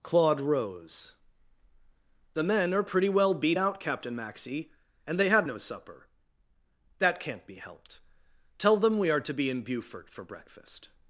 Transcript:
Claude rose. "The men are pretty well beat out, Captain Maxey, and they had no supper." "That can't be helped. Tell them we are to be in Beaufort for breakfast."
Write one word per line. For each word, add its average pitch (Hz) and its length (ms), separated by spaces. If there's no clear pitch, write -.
Claude 156 380
rose. 104 720
"The 156 100
men 185 300
are 196 100
pretty 185 260
well 196 260
beat 160 240
out, 196 240
Captain 127 340
Maxey, 120 560
and 170 120
they 190 100
had 196 200
no 123 100
supper." 92 520
"That 180 220
can't 113 260
be 95 80
helped. - 460
Tell 214 180
them 220 220
we 185 120
are 147 100
to 147 140
be 135 140
in 127 160
Beaufort 110 460
for 101 140
breakfast." - 680